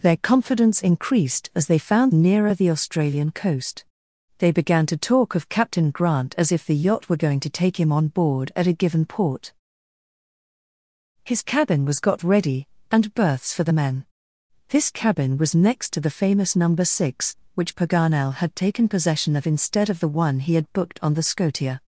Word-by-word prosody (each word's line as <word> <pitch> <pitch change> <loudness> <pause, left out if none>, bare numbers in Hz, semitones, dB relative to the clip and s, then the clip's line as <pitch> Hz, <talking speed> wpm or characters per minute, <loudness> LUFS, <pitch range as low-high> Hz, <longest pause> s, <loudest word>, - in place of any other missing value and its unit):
Their 170 -2 +4
confidence 235 -1 +2
increased 175 - 0
as 160 -4 -1
they 165 - +4
found 220 - +2
nearer 200 +6 +4
the 185 -2 +1
Australian 150 -1 -1
coast. 155 -9 -4 0.5
They 175 -1 +3
began 165 -1 +2
to 160 +1 -3
talk 245 +6 +2
of 170 -3 -4
Captain 185 -9 0
Grant 145 -4 -1
as 170 -1 +2
if 165 -4 0
the 155 - 0
yacht 190 +7 -1
were 170 - +2
going 150 -3 0
to 150 - -5
take 180 +4 -1
him 155 -3 +2
on 155 +1 +1
board 145 -4 -1
at 180 0 0
a - - +5
given 165 -1 0
port. 160 -5 -4 1.7
His 240 -4 -2
cabin 245 - 0
was 145 -1 -1
got 195 0 0
ready, 160 -8 +1 0.2
and 220 -1 +2
berths 160 - 0
for 175 - -1
the 165 0 +1
men. 135 -4 -1 0.6
This 285 +2 +2
cabin 145 -12 -1
was 155 +1 0
next 210 +9 +2
to 165 - -3
the 155 0 -1
famous 195 +2 +1
number 170 0 +2
six, 170 -6 -1 0.2
which 175 -1 -4
Paganel 160 -6 0
had 170 +3 -4
taken 210 +4 0
possession 165 -6 0
of 140 - -4
instead 205 +7 0
of 180 - -5
the 165 - -1
one 150 -3 -1
he 165 +5 -1
had 160 -2 -1
booked 180 -3 -4
on 155 -1 +1
the 160 +2 -1
SCOTIA. 135 -6 -2
170 Hz, 185 wpm, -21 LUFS, 150-195 Hz, 1.7 s, a